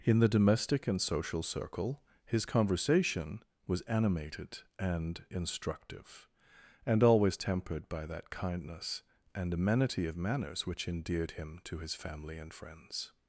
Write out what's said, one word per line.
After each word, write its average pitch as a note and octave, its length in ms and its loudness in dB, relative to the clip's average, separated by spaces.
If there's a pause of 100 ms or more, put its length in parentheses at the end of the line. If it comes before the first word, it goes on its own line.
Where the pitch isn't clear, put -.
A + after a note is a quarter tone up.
In A2+ 140 6
the A2+ 100 8
domestic G#2+ 600 4
and F#2+ 120 0
social E2 440 -2
circle, - 600 -6 (220)
his A2+ 180 0
conversation G#2 1000 2 (240)
was F2 140 0
animated F#2 800 -2 (180)
and E2+ 500 -2
instructive, - 1000 -8 (560)
and A2+ 180 4
always G#2+ 320 6
tempered F2 540 -4
by D#2 160 -6
that E2 240 -10
kindness E2+ 760 -6 (320)
and F2 180 -2
amenity G2 520 2
of D#2+ 100 -6
manners F#2 500 -4
which - 220 -6
endeared E2+ 440 -2
him D#2+ 340 -10
to E2 140 -8
his D#2+ 160 -8
family D#2 420 -10
and D#2 160 -12
friends. - 580 -14 (160)